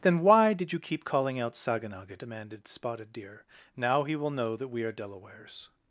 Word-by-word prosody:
"Then 175 -3 +4
why 215 +3 +8
did 180 -2 -5
you 170 - -2
keep 160 0 -6
calling 135 -3 0
out 120 0 -4
'Saganaga'?" 100 -5 -5
demanded 110 -1 -13
Spotted 115 -2 -8
Deer. 105 -2 -15 0.3
"Now 125 +3 +2
he 155 +2 -3
will 150 0 -3
know 115 -5 -3
that 135 +2 -8
we 120 -1 -5
are 115 - -3
Delawares." 100 -3 -13
120 Hz, 195 wpm, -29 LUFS, 110-150 Hz, 0.3 s, why